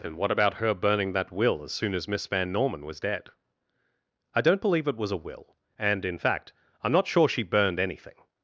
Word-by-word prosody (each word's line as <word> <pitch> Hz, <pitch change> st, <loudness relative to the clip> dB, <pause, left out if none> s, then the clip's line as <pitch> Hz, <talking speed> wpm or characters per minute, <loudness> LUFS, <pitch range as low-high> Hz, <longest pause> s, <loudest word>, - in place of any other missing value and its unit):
"Then 80 Hz, -1 st, -9 dB
what 100 Hz, -, 0 dB
about 105 Hz, -1 st, +3 dB
her 110 Hz, -1 st, +1 dB
burning 100 Hz, 0 st, +1 dB
that 95 Hz, 0 st, -1 dB
will -, -, +1 dB
as -, -, -10 dB
soon 105 Hz, -3 st, -2 dB
as 90 Hz, -3 st, -3 dB
Miss 100 Hz, 0 st, -3 dB
Van 95 Hz, -2 st, -1 dB
Norman 100 Hz, -, -1 dB
was 75 Hz, 0 st, -10 dB
dead?" -, -, -4 dB, 1.0 s
"I -, -, +3 dB
don't 195 Hz, +2 st, +4 dB
believe 170 Hz, -7 st, +1 dB
it 140 Hz, -, 0 dB
was 105 Hz, -2 st, -4 dB
a -, -, 0 dB
will; 80 Hz, -, -14 dB, 0.2 s
and, 105 Hz, -3 st, +1 dB
in 90 Hz, -2 st, -3 dB
fact, -, -, -1 dB, 0.3 s
I'm -, -, 0 dB
not 185 Hz, +4 st, +5 dB
sure 165 Hz, -4 st, +5 dB
she 125 Hz, -, -1 dB
burned 100 Hz, -2 st, +2 dB
anything." 90 Hz, -3 st, -3 dB
100 Hz, 220 wpm, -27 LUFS, 90-115 Hz, 1.0 s, not